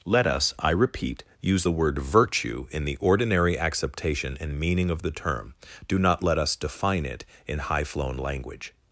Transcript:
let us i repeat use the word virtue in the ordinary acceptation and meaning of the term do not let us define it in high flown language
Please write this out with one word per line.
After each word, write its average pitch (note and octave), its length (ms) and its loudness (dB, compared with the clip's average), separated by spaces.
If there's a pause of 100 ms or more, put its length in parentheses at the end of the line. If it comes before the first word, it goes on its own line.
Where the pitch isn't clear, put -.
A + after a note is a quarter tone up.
let G#2+ 200 2
us C#2+ 320 0
i D#2 140 0
repeat F2 520 -2 (180)
use F#2 240 2
the F2+ 100 2
word D#2 260 0
virtue C2+ 720 2
in D2+ 140 -4
the C#2+ 160 -2
ordinary F#2 580 4
acceptation D2 800 -2
and D2 180 -4
meaning F2 320 2
of E2+ 120 -2
the - 80 -2
term A#1+ 440 -6 (340)
do F#2+ 100 2
not F#2 240 2
let E2+ 160 4
us D2+ 160 0
define F#2 500 0
it B1 200 -8 (240)
in D2+ 100 -4
high D2 240 -2
flown C#2 340 -4
language C2 580 -6 (180)